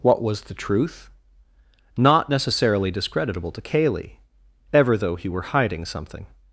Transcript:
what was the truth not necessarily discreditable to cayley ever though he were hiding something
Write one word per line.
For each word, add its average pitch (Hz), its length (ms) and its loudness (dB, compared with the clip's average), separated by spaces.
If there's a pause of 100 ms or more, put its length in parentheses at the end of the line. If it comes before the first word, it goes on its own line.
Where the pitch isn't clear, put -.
what 123 200 4
was 107 200 -2
the - 120 -16
truth - 560 -2 (880)
not 139 340 4
necessarily 110 640 0
discreditable 95 600 -4
to 110 100 -12
cayley 151 580 -2 (540)
ever 123 240 6
though 90 180 -2
he 90 140 -8
were 90 120 -4
hiding 101 440 -2
something - 420 -12 (260)